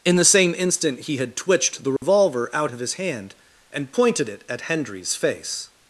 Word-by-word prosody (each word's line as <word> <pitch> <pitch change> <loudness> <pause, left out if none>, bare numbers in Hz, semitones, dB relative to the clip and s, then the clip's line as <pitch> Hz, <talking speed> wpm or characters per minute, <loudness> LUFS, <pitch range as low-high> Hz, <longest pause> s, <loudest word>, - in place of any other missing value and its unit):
In 180 0 +4
the 175 -1 +4
same 175 -1 +7
instant 175 -6 0
he 150 -2 -5
had 125 -2 -6
twitched 185 -2 +1
the 135 - -1
revolver 175 -4 +2
out 150 0 -1
of 120 - -14
his 125 -1 -4
hand 135 - -7 0.4
and 140 -2 -7
pointed 230 - +1
it - - -13
at 120 -1 -8
Hendry's 105 - -4
face. - - -4
150 Hz, 195 wpm, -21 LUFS, 125-180 Hz, 0.4 s, same